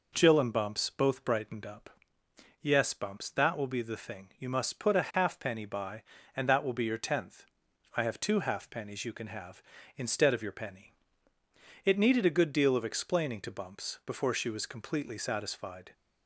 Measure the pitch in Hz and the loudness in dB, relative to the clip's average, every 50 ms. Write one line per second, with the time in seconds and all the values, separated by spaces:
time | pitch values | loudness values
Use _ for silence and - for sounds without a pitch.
0 | _ _ - - 175 165 156 151 127 120 107 117 104 104 107 - - - _ - | _ _ 2 6 8 8 8 8 4 4 2 0 0 0 -4 -6 -6 -6 _ 2
1 | 135 139 127 - _ - 117 107 110 _ 113 107 - 104 104 110 _ - - _ | 2 2 2 0 _ -2 0 0 -2 _ -10 -10 -10 -12 -14 -14 _ -20 -20 _
2 | _ _ _ _ _ _ _ - - - _ _ - 147 143 143 135 - - _ | _ _ _ _ _ _ _ -20 -20 -20 _ _ 0 4 4 4 4 2 -2 _
3 | 104 98 98 104 - - _ - 139 160 170 151 139 127 127 123 117 113 113 - | -6 -8 -8 -12 -12 -6 _ 2 2 2 2 0 -4 -2 -2 -4 -2 -4 -6 -8
4 | - - 110 95 98 95 _ _ 135 127 131 131 120 - - _ - 208 202 185 | -8 -12 -12 -12 -14 -20 _ _ -8 -2 -2 -2 -2 -2 -8 _ 0 2 2 2
5 | 143 - - 190 185 170 - _ - 135 117 110 107 101 101 101 98 95 101 117 | 0 2 0 2 0 0 -2 _ -6 -4 -4 -4 -6 -6 -6 -6 -6 -6 -10 -12
6 | _ _ - - - - _ 143 131 131 131 139 151 135 117 120 117 113 110 110 | _ _ -20 -20 -20 -12 _ -4 2 4 2 4 2 -2 -2 0 0 0 0 -4
7 | - - 151 127 90 92 - - - _ _ _ _ _ _ _ _ _ - - | -2 -2 -2 -2 -2 -8 -18 -20 -20 _ _ _ _ _ _ _ _ _ -4 -2
8 | 117 117 107 - - - 214 202 139 127 107 101 - _ - 120 107 101 101 98 | -2 -2 -2 -2 -2 0 0 2 2 0 -4 -4 -6 _ -10 -10 -10 -8 -10 -8
9 | - 120 107 - 113 101 104 107 90 90 92 - _ - - - - - _ - | -8 -8 -8 -8 -10 -10 -8 -10 -12 -12 -16 -20 _ -20 -20 -20 -20 -20 _ -8
10 | 123 120 - - 156 139 123 110 110 101 - - 113 101 92 95 - - _ _ | -6 -6 2 4 4 4 4 2 -2 -8 -6 -6 -10 -10 -10 -14 -20 -20 _ _
11 | _ _ _ _ _ _ _ _ _ _ _ _ - - - - _ 196 190 202 | _ _ _ _ _ _ _ _ _ _ _ _ -20 -20 -20 -2 _ 0 2 4
12 | 208 233 254 254 190 175 143 175 170 151 135 151 143 139 127 120 104 - - - | 4 4 4 4 4 4 4 4 2 4 4 4 4 6 4 4 0 -2 -6 -6
13 | - - 180 175 160 139 117 101 - 117 98 - 95 92 98 - - - - - | -4 0 0 0 0 -2 -4 -6 -8 -10 -8 -8 -10 -10 -12 -12 -12 -12 -12 -10
14 | _ - - - - 127 113 - - 123 107 107 - - - 113 - - - 151 | _ -10 -6 -2 0 0 0 0 -2 -4 -4 -4 -8 -8 -10 -14 -8 -6 -4 -4
15 | 143 - 113 104 - - 113 104 101 98 - - - 95 90 92 92 - - _ | -4 -6 -10 -8 -4 -4 -4 -4 -4 -6 -10 -10 -10 -12 -12 -14 -18 -20 -20 _
16 | _ _ _ _ _ | _ _ _ _ _